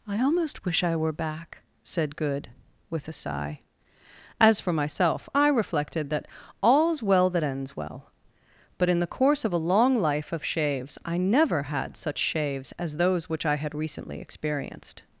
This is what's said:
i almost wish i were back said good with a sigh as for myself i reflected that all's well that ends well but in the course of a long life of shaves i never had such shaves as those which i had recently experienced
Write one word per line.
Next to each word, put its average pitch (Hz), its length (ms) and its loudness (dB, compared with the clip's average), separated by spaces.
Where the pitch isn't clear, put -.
i 208 140 -2
almost 311 440 0
wish 175 180 0
i 170 120 2
were 160 180 0
back 156 460 -8
said 151 320 -2
good 147 340 -4
with 160 180 -6
a 165 60 -8
sigh 147 460 -6
as 220 200 6
for 175 140 -2
myself 151 600 0
i 285 120 4
reflected 160 640 0
that 151 160 -2
all's 294 400 4
well 185 260 6
that 170 140 2
ends 135 340 -4
well 147 280 -8
but 175 100 2
in 175 100 2
the 175 80 0
course 277 380 2
of 190 80 0
a 165 140 0
long 226 280 4
life 151 360 0
of 160 120 -4
shaves 143 640 -2
i 170 120 -2
never 190 460 2
had 143 320 -4
such - 220 -4
shaves 139 600 -2
as 151 180 -4
those 175 320 2
which 160 160 -4
i 147 120 2
had 147 180 -6
recently 156 440 -6
experienced - 840 -8